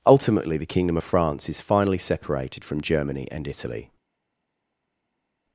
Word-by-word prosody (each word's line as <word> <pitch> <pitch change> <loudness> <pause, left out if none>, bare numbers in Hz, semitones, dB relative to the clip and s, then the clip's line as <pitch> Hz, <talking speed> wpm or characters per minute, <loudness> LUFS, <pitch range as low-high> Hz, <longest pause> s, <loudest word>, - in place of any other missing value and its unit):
Ultimately, 115 - +6
the 80 - -7
kingdom 90 0 0
of 80 - 0
France 80 -6 +1
is - - 0
finally 100 -3 +3
separated 70 -7 -2
from 75 +1 -5
Germany 70 -5 -1
and - - -8
Italy. - - -7
80 Hz, 130 wpm, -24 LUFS, 75-95 Hz, -, Ultimately